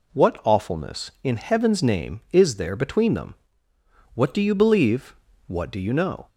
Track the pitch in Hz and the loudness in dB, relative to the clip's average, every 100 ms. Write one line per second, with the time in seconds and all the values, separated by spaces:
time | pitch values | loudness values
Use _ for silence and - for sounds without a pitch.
0 | _ 143 190 - 113 104 - 82 60 - | _ 2 2 2 0 0 0 -8 -8 -12
1 | - _ 135 117 - 226 226 208 123 95 | -16 _ -4 -4 -2 0 2 2 2 0
2 | 64 110 _ 175 185 98 82 101 - - | -4 -12 _ 4 4 2 -8 -4 -2 0
3 | 226 107 52 - _ _ _ _ _ _ | 0 0 -6 -18 _ _ _ _ _ _
4 | _ 113 123 208 202 202 220 214 120 120 | _ -4 -2 0 0 2 4 4 4 0
5 | - _ _ _ - 87 78 98 95 135 | -6 _ _ _ -10 -8 -6 -6 -4 -2
6 | 180 - - | -4 -8 -16